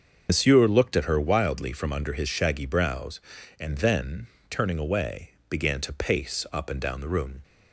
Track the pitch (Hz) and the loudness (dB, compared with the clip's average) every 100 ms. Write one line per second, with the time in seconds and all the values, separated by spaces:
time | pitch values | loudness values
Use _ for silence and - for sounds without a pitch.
0 | _ _ - - 135 135 113 107 127 87 | _ _ 0 4 8 8 8 6 4 0
1 | 82 76 76 110 92 67 65 65 76 71 | 2 0 4 2 2 -2 -6 -4 -4 -4
2 | 71 71 73 - 85 71 69 87 82 65 | -4 -4 -4 0 0 -2 -2 0 0 -4
3 | 69 - - - - _ 80 71 110 90 | -8 -14 -18 -20 -20 _ -6 0 2 2
4 | 64 82 120 _ _ - 104 82 76 101 | -2 -8 -12 _ _ -2 -2 -2 0 -2
5 | 64 50 - _ _ 78 82 69 - 73 | -2 -8 -16 _ _ -2 -2 -2 -6 -6
6 | - 85 71 - - 76 73 69 67 64 | 0 0 -2 -10 -6 -8 -6 -4 -4 -6
7 | 71 90 65 67 - _ _ | -4 -4 -4 -12 -18 _ _